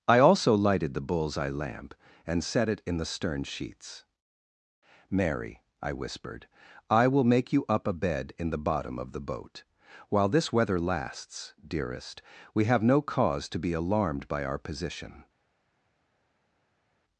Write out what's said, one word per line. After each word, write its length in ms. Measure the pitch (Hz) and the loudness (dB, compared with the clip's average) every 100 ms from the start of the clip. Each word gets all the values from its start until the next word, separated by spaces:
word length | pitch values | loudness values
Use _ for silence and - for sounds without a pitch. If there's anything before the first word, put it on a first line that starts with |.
| - | 6
I 100 | 120 | 8
also 380 | 143 190 - | 8 8 4
lighted 400 | 107 101 95 78 | 4 4 2 0
the 120 | 69 67 | -4 -2
bull's 300 | 87 78 80 | -2 0 -2
eye 120 | 69 | -4
lamp 440 | 69 71 - 71 - - - | -4 -6 -8 -14 -20 -20 -16
and 180 | - 85 | -4 -2
set 260 | - 131 110 | 0 -2 0
it 120 | 101 - | -2 -4
in 100 | 85 | -4
the 80 | |
stern 380 | 80 - 92 71 | -4 -4 -4 -4
sheets. 600 | 69 - 60 - - - _ _ _ _ _ _ _ _ _ - _ | -6 -8 -10 -12 -20 -20 _ _ _ _ _ _ _ _ _ -20 _
"Mary," 500 | 95 87 65 57 52 _ _ | 0 0 -2 -6 -14 _ _
I 140 | 69 | -8
whispered, 540 | 67 64 - 64 58 - _ - - _ | -6 -8 -10 -12 -14 -16 _ -20 -20 _
"I 180 | 110 127 | 4 4
will 160 | 139 | 4
make 300 | 120 123 127 | 4 4 2
you 120 | 139 - | -2 2
up 180 | 107 - | 0 0
a 60 | |
bed 400 | 85 90 71 69 - | -2 -2 -2 -6 -6
in 100 | 82 | -4
the 80 | 78 | -2
bottom 400 | 76 76 64 62 | -2 -2 -4 -8
of 140 | 64 | -8
the 100 | 71 | -10
boat. 420 | 69 60 - - _ _ _ - - | -8 -10 -10 -20 _ _ _ -20 -2
While 200 | 101 98 | 0 2
this 220 | 143 - | 2 2
weather 280 | 117 113 90 | 0 2 0
lasts, 760 | 85 87 62 - - - - _ | 0 -2 -6 -12 -16 -16 -18 _
dearest, 580 | - 80 64 64 - - - - - | -8 -6 -4 -8 -12 -18 -20 -20 -4
we 100 | 110 | 0
have 160 | 107 120 | 2 4
no 220 | 110 143 | 6 4
cause 440 | 147 - 101 71 - | 2 0 0 0 -4
to 100 | 90 | -4
be 140 | 85 | -2
alarmed 540 | 82 87 104 95 69 - | -2 0 0 0 -2 -4
by 160 | 73 | -4
our 140 | 67 71 | -4 -6
position. 680 | - 73 80 - - 71 - _ _ _ _ _ _ _ _ _ _ _ _ _ _ _ _ _ _ | -8 -8 -8 -8 -14 -18 -20 _ _ _ _ _ _ _ _ _ _ _ _ _ _ _ _ _ _